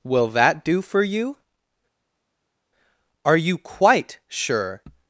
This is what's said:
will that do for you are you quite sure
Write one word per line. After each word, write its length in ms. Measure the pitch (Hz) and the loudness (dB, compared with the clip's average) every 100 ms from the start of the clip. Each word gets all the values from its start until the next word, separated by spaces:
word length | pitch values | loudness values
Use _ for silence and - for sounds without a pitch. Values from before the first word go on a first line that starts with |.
will 240 | 131 127 113 | 0 0 0
that 340 | 117 131 160 | 2 2 0
do 160 | - 180 | -2 -2
for 220 | 190 202 | 0 -2
you 340 | 202 208 247 285 _ _ _ _ _ _ _ _ _ _ _ _ _ _ _ _ _ _ | -2 -4 -6 -10 _ _ _ _ _ _ _ _ _ _ _ _ _ _ _ _ _ _
are 120 | 143 165 | 0 2
you 220 | 165 175 | 0 -4
quite 640 | - - 196 165 - - _ | -8 2 4 4 -2 -18 _
sure 540 | - - 113 95 95 - _ | -10 -4 -2 -4 -10 -18 _